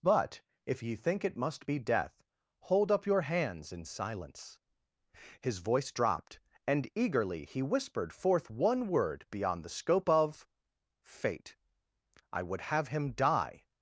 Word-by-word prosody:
But, - - +4 0.2
if 130 0 -3
ye 115 0 -4
think 170 - -1
it 195 -1 -1
must 155 -5 -4
be 145 +1 0
death, 125 - 0 0.4
Hold 200 +3 +3
up 205 0 +4
your 200 -2 +4
hands 140 - -2
in 85 -1 -10
silence!" 90 -3 -8 0.8
His 120 -7 -2
voice 85 - +1
dropped, - - 0 0.3
And 140 -3 +1
eagerly 105 - +1
he 130 - -5
whispered 270 - -1
forth 180 -7 +2
one 210 - +2
word 185 - 0
Beyond 90 -5 -2
the - - -10
scope 185 +2 +2
of 155 -1 +4 0.6
Fate - - -5 0.8
"I 90 0 -2
would 95 +2 -5
have 155 -2 0
him 145 -3 -2
die!" - - +2
145 Hz, 150 wpm, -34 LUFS, -, 0.8 s, But